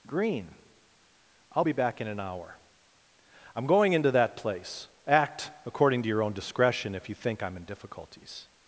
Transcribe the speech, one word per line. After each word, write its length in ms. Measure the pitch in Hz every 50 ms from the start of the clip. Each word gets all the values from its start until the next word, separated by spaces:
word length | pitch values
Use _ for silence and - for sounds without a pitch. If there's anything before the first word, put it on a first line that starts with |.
| _
Green, 440 | 110 135 175 214 226 180 113 90 80 - - _ _ _ _ _ _ _ _ _ _ _ _ _ _ _ _ _ _ -
I'll 120 | 147 170
be 100 | 165 139
back 260 | 131 127 120 - -
in 80 | 117
an 120 | 107 104 101
hour. 380 | 98 95 92 90 85 85 - - _ _ _ _ _ _ _ _ _ _ _ _ _ _ _ - - - -
I'm 120 | - 127
going 260 | 135 175 202 208 196 180
into 180 | 160 147 139 127
that 240 | 123 117 110 -
place. 500 | - - 110 98 90 92 - - - - - _ _ _
Act 440 | 143 139 151 147 - - - - - - - -
according 380 | 123 - - 143 139 127 123 113
to 60 | 110
your 140 | 107 107 107
own 100 | 107 101
discretion 640 | 95 - - - - 123 123 117 - - 107 98
if 140 | 92 - -
you 60 | 104
think 280 | - - 123 110 - 104
I'm 140 | 92 90
in 80 | 98 87
difficulties." 840 | 101 101 - - 104 - 90 85 _ - - 98 98 - - - _ _ _ _